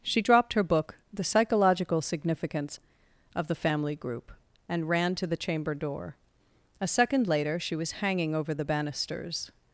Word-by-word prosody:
She 230 - +2
dropped 235 +2 +6
her 210 - +4
book, 160 -4 0
"The 200 -1 -4
Psychological 190 -4 +4
Significance 160 -2 -4 0.6
of 175 -2 -2
the 170 - -1
Family 150 -2 -1
Group," 125 -4 -9 0.4
and 165 -2 -3
ran 175 +1 +2
to 185 +1 -3
the 165 0 -2
chamber 155 -3 -3
door. 140 - -7 0.6
A 195 - -2
second 245 +4 +3
later 150 +1 +1
she 170 - -3
was 165 0 -3
hanging 185 -6 -1
over 155 0 -2
the 155 0 -4
banisters. 150 +3 -3
165 Hz, 160 wpm, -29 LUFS, 155-185 Hz, 0.6 s, dropped